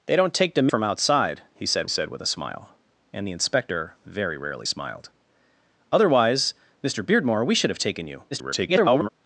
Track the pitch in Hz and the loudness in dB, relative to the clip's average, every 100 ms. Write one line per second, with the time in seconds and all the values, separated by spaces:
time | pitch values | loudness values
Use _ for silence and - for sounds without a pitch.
0 | - 156 185 - 185 151 135 117 107 95 | 2 2 2 2 2 4 4 2 0 0
1 | - 143 92 71 _ _ 95 87 82 - | 2 2 2 -4 _ _ -2 -2 -2 -4
2 | 78 67 - - 71 - - _ _ _ | -4 -6 -6 -6 -8 -10 -16 _ _ _
3 | _ 104 101 87 - 131 - 87 80 - | _ -8 -8 -4 -2 -2 -2 -6 -6 -12
4 | - 90 95 73 71 65 55 - 69 53 | -12 -6 -4 -4 -8 -8 -8 -8 -10 -12
5 | - _ _ _ _ _ _ _ _ 175 | -18 _ _ _ _ _ _ _ _ 2
6 | 202 131 113 135 - - _ _ 135 113 | 6 6 4 2 -2 -6 _ _ -4 -4
7 | 98 220 131 107 131 226 117 90 110 92 | 0 2 2 0 2 0 0 -2 -4 -4
8 | 80 67 - 139 67 - 170 185 190 123 | -10 -12 -10 -8 -6 -2 2 4 4 2
9 | 208 _ | 0 _